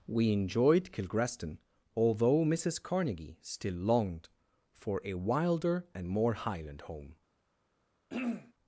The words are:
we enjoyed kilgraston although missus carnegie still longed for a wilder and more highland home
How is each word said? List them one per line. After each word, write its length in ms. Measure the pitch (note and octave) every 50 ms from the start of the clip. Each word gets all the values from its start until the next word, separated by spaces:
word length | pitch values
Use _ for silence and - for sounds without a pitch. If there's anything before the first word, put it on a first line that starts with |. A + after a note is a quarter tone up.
| _
we 260 | - A2 A2+ A#2 A2 G#2
enjoyed 580 | G2+ G2 F#2 F#2+ A2+ B2 C#3+ D#3+ F#3 F#3 -
kilgraston 640 | - - F#2+ F2 - G#2+ A#2 B2 - - F2+ D#2 - - _ _ _ _ _ _ _
although 480 | A2+ A2+ A#2 A2 G#2+ A#2 B2 C#3+ D#3+ E3
missus 360 | D#3 D#3+ E3 - F3 D#3 -
carnegie 580 | - - F3+ F#3 F#3 C#3 F#2+ D#2+ D#2+ D2+ D#2 _
still 340 | _ - - - - G2+ F2+
longed 540 | F2 F#2 G#2 A#2 A#2+ G#2+ F#2+ E2+ E2+ - - _ _ _ _ _ _ _ _ _
for 260 | - - A2 G2 F#2 -
a 80 | G2+ F#2+
wilder 720 | F2+ F#2 G#2 A#2+ D3 E3+ F3 E3+ E3 E3+ E3+ F3 F3+ F3 _ _
and 140 | G2+ F2+
more 260 | F2 F#2+ G#2+ A2+ A#2 A2
highland 480 | - - A#2 G2 E2+ D#2 D2 D2 C#2+
home 340 | - - E2 D2+ C#2+ C#2+ D#2 _ _ _ _ _ _ _ _ _ _ _ _ _ _ _ _ _ _ _ - B3 C4 A#3+ G#3+ E3 - - _ _ _